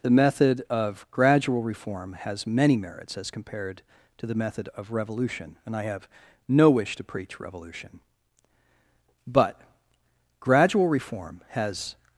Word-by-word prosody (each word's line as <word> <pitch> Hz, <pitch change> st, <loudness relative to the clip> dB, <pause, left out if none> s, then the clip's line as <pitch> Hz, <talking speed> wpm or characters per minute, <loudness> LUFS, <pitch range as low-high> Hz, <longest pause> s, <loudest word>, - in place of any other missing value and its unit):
The 125 Hz, -, -2 dB
method 135 Hz, 0 st, +5 dB
of 105 Hz, -4 st, -3 dB
gradual 130 Hz, -1 st, +4 dB
reform 100 Hz, -4 st, -8 dB
has 105 Hz, +1 st, -7 dB
many 130 Hz, +4 st, +4 dB
merits 90 Hz, -5 st, -10 dB
as -, -, -7 dB
compared 95 Hz, -3 st, -10 dB, 0.4 s
to 115 Hz, -, -9 dB
the 115 Hz, -, -5 dB
method 110 Hz, -2 st, -5 dB
of 105 Hz, +2 st, -12 dB
revolution, 110 Hz, -7 st, -5 dB
and 110 Hz, -, -8 dB
I 105 Hz, -, -4 dB
have 105 Hz, -3 st, -7 dB, 0.4 s
no 150 Hz, +4 st, +8 dB
wish 110 Hz, -7 st, 0 dB
to -, -, -11 dB
preach 95 Hz, +1 st, -11 dB
revolution. 85 Hz, -2 st, -14 dB, 1.3 s
But -, -, +3 dB, 0.8 s
gradual 180 Hz, +9 st, +5 dB
reform 95 Hz, -, -4 dB
has 105 Hz, -4 st, -5 dB
110 Hz, 135 wpm, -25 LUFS, 100-130 Hz, 1.3 s, no